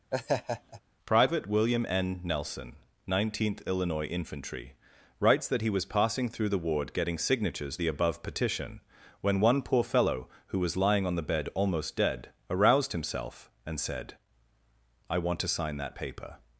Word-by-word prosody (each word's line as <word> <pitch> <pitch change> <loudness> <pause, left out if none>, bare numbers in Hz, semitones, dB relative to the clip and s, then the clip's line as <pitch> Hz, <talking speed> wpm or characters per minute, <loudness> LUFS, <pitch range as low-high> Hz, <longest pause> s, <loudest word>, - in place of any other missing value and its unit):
Private - - +4
William 115 +3 +2
N. 95 0 -1
Nelson, 75 -6 -4 0.3
Nineteenth 105 +2 0
Illinois 90 -5 0
Infantry, 75 -3 -7 0.4
writes - - +5
that - - 0
he 110 - +2
was 100 -3 +1
passing 115 +4 +1
through 110 -2 -2
the 100 -2 +1
ward 75 -5 -2
getting 85 0 -1
signatures 90 - 0
the 85 -2 -1
above 85 +2 0
petition - - -3 0.4
when 100 -1 +2
one 120 +6 +5
poor 125 -1 +2
fellow, 65 - +1 0.2
who 95 - -2
was 90 +1 -1
lying 100 0 +4
on 90 -1 0
the 85 - -1
bed - - -2
almost 85 -5 0
dead, - - 0 0.2
aroused 110 +10 +5
himself 80 -3 -5 0.2
and 80 -2 -5
said: - - -4 0.9
"I 90 - +1
want 85 0 -1
to 90 - -1
sign 80 -4 0
that 70 -2 -7
paper. - - -9
90 Hz, 150 wpm, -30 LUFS, 80-105 Hz, 0.9 s, writes